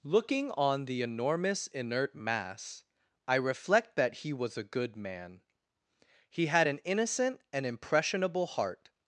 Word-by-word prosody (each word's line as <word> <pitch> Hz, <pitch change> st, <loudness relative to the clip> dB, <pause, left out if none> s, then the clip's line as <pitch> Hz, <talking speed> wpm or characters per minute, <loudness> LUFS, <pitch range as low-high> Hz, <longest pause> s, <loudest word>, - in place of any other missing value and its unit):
Looking 235 Hz, -, +2 dB
on 140 Hz, -1 st, +2 dB
the 125 Hz, -1 st, -2 dB
enormous 160 Hz, +12 st, 0 dB
inert 130 Hz, +1 st, -2 dB
mass, 110 Hz, -4 st, -5 dB, 0.4 s
I 130 Hz, -, +4 dB
reflect 180 Hz, -, +3 dB
that 120 Hz, -, +3 dB
he 150 Hz, -1 st, -6 dB
was 125 Hz, -5 st, -4 dB
a 115 Hz, -, -4 dB
good 120 Hz, +2 st, -4 dB
man. 90 Hz, -3 st, -11 dB, 0.9 s
He 170 Hz, -1 st, 0 dB
had 165 Hz, 0 st, +6 dB
an 145 Hz, -1 st, 0 dB
innocent 230 Hz, +7 st, +1 dB
and 135 Hz, -2 st, -2 dB
impressionable 175 Hz, -, +1 dB
heart. -, -, -4 dB
140 Hz, 140 wpm, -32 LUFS, 120-185 Hz, 0.9 s, had